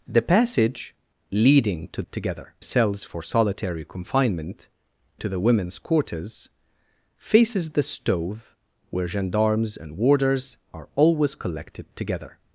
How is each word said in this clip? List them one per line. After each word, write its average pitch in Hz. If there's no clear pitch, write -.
The 113
passage, 156
leading 107
to -
together 90
cells 104
for -
solitary 98
confinement 92
to 107
the 95
women's 98
quarters, 110
faces 196
the 147
stove 95
where 90
gendarmes 107
and 80
warders 135
are -
always 151
collected 78
together. 90